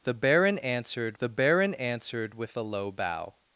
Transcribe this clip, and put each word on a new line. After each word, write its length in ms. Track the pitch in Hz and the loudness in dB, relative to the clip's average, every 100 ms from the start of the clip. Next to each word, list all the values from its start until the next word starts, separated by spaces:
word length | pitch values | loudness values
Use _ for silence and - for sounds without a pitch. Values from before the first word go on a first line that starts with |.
The 120 | - | -4
Baron 420 | 117 131 160 196 202 | 0 4 6 4 2
answered 600 | 127 123 117 - 113 110 | -2 -2 -2 -4 -4 -2
the 120 | 123 | -4
Baron 420 | 113 135 175 196 | 2 4 4 2
answered 600 | - 123 120 - 120 110 | 0 -4 -4 -4 -6 -6
with 200 | 113 113 | -6 -6
a 60 | 120 | -4
low 300 | 110 101 101 | -4 -4 -4
bow. 460 | 98 92 82 85 _ _ | -4 -4 -4 -8 _ _